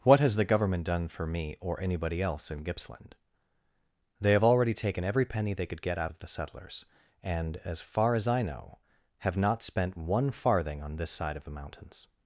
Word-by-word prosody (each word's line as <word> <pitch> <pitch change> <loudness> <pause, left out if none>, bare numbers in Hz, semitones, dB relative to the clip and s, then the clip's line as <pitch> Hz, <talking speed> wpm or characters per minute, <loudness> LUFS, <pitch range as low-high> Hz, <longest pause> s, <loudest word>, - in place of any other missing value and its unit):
What 135 +3 +10
has 140 -7 +5
the 110 -1 +3
Government 95 -4 +2
done 85 0 -1
for 80 0 -6
me 80 -2 -5
or 90 -1 -4
anybody 90 -1 -2
else 85 -6 -3
in 75 -1 -8
Gippsland? - - -8 1.0
They 100 0 +4
have 105 +1 +6
already 120 0 +6
taken 100 -5 -2
every 115 +8 +2
penny 110 -4 -3
they 90 -2 -4
could 85 -1 -9
get 90 -2 -2
out 80 0 -2
of 80 - -18
the - - -13
settlers, - - -6 0.4
and, 80 -3 -4
as 85 -3 -5
far 115 +2 +2
as 115 0 +1
I 125 +1 +3
know, 75 - -8 0.4
have - - -2
not 105 +4 +2
spent 95 -3 -2
one 100 +12 0
farthing 80 - 0
on 75 +1 -8
this 85 0 -1
side 75 -3 +1
of 75 - -11
the - - -12
mountains. 70 -1 -12
90 Hz, 205 wpm, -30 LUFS, 80-110 Hz, 1.0 s, What